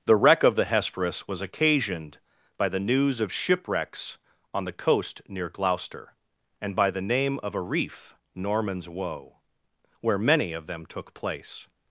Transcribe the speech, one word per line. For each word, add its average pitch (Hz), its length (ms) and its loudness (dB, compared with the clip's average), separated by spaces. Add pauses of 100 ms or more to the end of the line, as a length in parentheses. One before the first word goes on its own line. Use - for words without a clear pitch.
The 110 100 8
Wreck 135 260 6
of 120 140 6
the 107 100 4
Hesperus 95 600 0
was 92 140 -6
occasioned 98 760 -2 (400)
by 98 120 0
the 95 100 -2
news 127 420 0
of 101 100 -2
shipwrecks - 840 -2 (340)
on 98 140 -2
the 90 80 -6
coast - 540 0
near 92 200 -6
Gloucester 90 680 -2 (440)
and 101 160 -4
by 98 140 4
the 95 120 -2
name 135 420 0
of 101 100 -6
a 98 80 -2
reef 101 540 -6 (180)
"Norman's 98 560 -2
Woe" 82 460 -6 (640)
where 110 180 2
many 110 360 2
of 80 120 -6
them 80 220 -8
took - 260 -10
place. - 540 -8 (240)